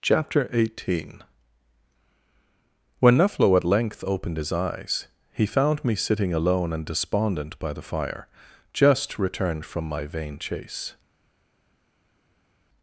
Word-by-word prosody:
CHAPTER 150 -3 +2
eighteen 110 -8 -2 1.8
When 125 0 +8
Nuflo 170 - +5
at 90 - +4
length 105 +5 +1
opened 90 -4 -3
his 75 -1 -3
eyes 85 +1 -2 0.2
he 110 - +1
found 140 +7 +1
me 120 - +2
sitting 105 -3 0
alone 85 +1 +1
and 80 0 -4
despondent 90 -4 -2
by 80 - -4
the 75 - -10
fire, - - -5 0.5
just 140 -2 +4
returned 90 -4 -2
from 85 - -6
my 75 -2 -5
vain 75 -2 -7
chase. - - -7
95 Hz, 115 wpm, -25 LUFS, 80-115 Hz, 1.8 s, When